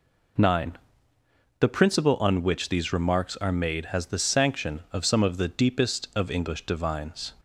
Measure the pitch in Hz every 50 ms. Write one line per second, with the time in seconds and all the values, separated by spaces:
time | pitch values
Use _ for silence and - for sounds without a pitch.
0 | _ _ _ _ _ _ _ - 107 95 90 85 80 85 87 - _ _ _ _
1 | _ _ _ _ _ _ _ _ _ _ _ _ - - - - 190 196 196 -
2 | 151 147 104 - 107 98 95 90 85 92 85 - - - 95 87 82 - - 87
3 | 85 90 87 92 90 - - - - 95 90 87 85 82 80 80 80 - - 90
4 | 85 - - 90 - - - 135 135 139 131 - - 80 76 82 85 _ - 98
5 | - - - 110 104 95 87 92 90 85 - - 127 127 - - 127 113 - -
6 | - - _ 107 95 - 80 87 85 85 82 - - - 90 80 85 80 78 76
7 | 76 78 - - - - - -